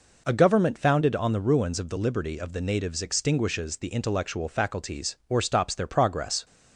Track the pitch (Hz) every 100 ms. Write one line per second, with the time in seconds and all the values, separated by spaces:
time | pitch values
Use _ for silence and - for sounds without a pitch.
0 | _ _ - 117 175 214 170 - 147 147
1 | 151 107 113 110 101 147 90 87 87 92
2 | 113 117 80 78 87 87 92 104 92 82
3 | 95 - 143 147 104 - 80 78 92 120
4 | 113 98 87 - 80 - 107 95 - 73
5 | - - _ 123 - 110 92 - 87 -
6 | 117 82 - - - _ _